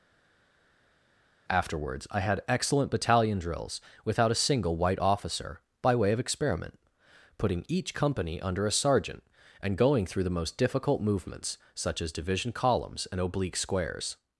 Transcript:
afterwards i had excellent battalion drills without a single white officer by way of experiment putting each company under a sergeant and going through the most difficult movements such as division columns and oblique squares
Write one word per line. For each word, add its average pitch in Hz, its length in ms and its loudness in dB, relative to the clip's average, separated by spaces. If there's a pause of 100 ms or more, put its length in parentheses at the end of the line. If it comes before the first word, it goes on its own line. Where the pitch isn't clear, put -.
(1500)
afterwards 73 640 -2
i 104 80 0
had 98 280 0
excellent 127 440 0
battalion 113 480 4
drills 80 400 -6 (240)
without 113 280 2
a 113 100 0
single 90 340 2
white 90 240 2
officer - 640 -2 (200)
by 123 140 4
way 104 160 2
of 113 80 0
experiment 90 580 -4 (600)
putting 87 320 0
each 180 240 -2
company 92 480 -2
under 95 240 0
a 104 60 0
sergeant 120 520 2 (380)
and 98 160 -2
going 120 320 4
through 95 160 0
the 90 60 0
most 85 280 -2
difficult 131 440 0
movements - 560 -2 (180)
such - 260 -4
as 82 100 -4
division 95 400 -2
columns 85 600 0
and 92 80 -2
oblique 92 360 -2
squares - 600 -4 (240)